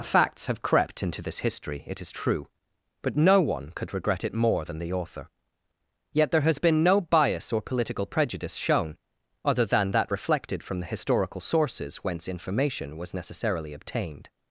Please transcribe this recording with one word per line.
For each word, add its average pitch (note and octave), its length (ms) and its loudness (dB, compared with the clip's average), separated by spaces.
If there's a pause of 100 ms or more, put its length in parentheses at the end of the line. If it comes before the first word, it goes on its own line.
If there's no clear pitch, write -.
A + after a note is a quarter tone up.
Facts - 440 2
have A#2 140 -2
crept - 420 2
into F2+ 180 -2
this E2+ 180 -4
history, D2+ 460 -2
it - 160 -6
is E2+ 100 -4
true, - 360 -2 (540)
but A#2+ 140 -2
no F3+ 260 6
one D#2+ 340 -2
could - 180 -6
regret F#2+ 300 0
it G2+ 100 -4
more G#2+ 320 2
than D#2 140 -8
the E2+ 140 -4
author; E2 380 -6 (840)
yet D3+ 200 2
there D3+ 140 2
has D#3 120 2
been D#3+ 240 4
no F#3 200 4
bias C3+ 500 2
or A2 80 0
political A2+ 460 -2
prejudice A2+ 480 -2
shown, F2+ 420 0 (480)
other B2 220 2
than G2+ 260 2
that G2 220 2
reflected G2+ 520 -2
from F#2 180 -4
the F2+ 40 -4
historical G2+ 560 0
sources - 600 -2
whence F2 260 -2
information F#2 680 -2
was F2 200 -6
necessarily F2 580 -2
obtained. D#2 560 -6 (220)